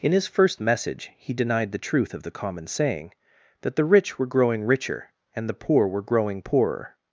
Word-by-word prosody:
In 145 - +2
his 190 0 +3
first 190 -2 +3
message 115 +1 -1
he - - -9
denied 115 -4 0
the 100 - -4
truth - - -1
of - - -9
the - - -9
common 90 -5 -8
saying - - -2 0.5
that - - -4
the 155 - +3
rich 200 +4 +5
were 130 - 0
growing 125 -4 +2
richer 130 +4 -1 0.2
and 110 0 -5
the 110 - -3
poor 140 +4 +3
were 100 +1 -3
growing 105 -2 0
poorer. 95 - -1
115 Hz, 200 wpm, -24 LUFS, 105-130 Hz, 0.5 s, rich